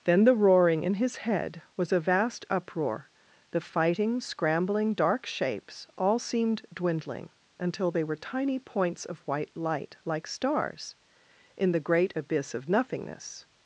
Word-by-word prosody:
Then 175 +4 +7
the 255 +2 +9
roaring 180 -6 +6
in 185 +3 +1
his 250 +4 -1
head 195 -6 -2 0.2
was 180 -3 -1
a 185 - +5
vast 185 +7 +1
uproar. 170 - -3 0.4
The 170 - 0
fighting, 175 +8 +1
scrambling 200 +2 0
dark 230 +4 +2
shapes - - -4
all 200 +4 +3
seemed 230 -2 -1
dwindling 170 -1 -3 0.3
until 180 0 -1
they 165 -1 0
were 155 0 -3
tiny 260 - -2
points 190 -9 -2
of 175 -3 -10
white 145 +1 -3
light 160 -3 -4
like 160 -1 -3
stars 290 +4 -3 0.6
in 190 -2 +2
the 170 - +2
great 170 +4 +2
abyss 150 -2 -3
of 120 +3 -7
nothingness.... 220 +8 -2
180 Hz, 150 wpm, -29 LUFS, 165-215 Hz, 0.6 s, the